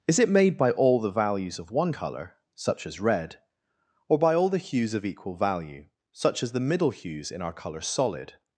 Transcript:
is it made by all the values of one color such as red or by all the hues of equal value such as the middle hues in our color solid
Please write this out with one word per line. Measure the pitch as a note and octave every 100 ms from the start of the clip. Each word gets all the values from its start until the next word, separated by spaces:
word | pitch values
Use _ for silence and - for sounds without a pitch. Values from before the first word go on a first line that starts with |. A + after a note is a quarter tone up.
| -
is | E3+
it | A3+
made | G2 F#2+ -
by | B2+
all | A2+ B2+ B2+
the | G#2+
values | G#2 G#2 G2+ F#2 F2
of | E2
one | A#2+ F3
color | - D#2 B1 E2+ _ _
such | - - - -
as | D#2
red | G#2+ G2 E2 - _ _ _ _ _ _ _
or | D#3
by | D#3+
all | E3 F#3+
the | F#3
hues | - B2+ A2+
of | G#2+
equal | G2 - G2
value | F2 G2+ F#2 D#2 C#2+ D2 _ _
such | - C#3 -
as | B2
the | B2
middle | B2+ F3+ D#3
hues | G2+ F2 D2+ D2+
in | E2+
our | F2
color | E2 F2+ D#2+
solid | - - B2+ D2 C2+ _ _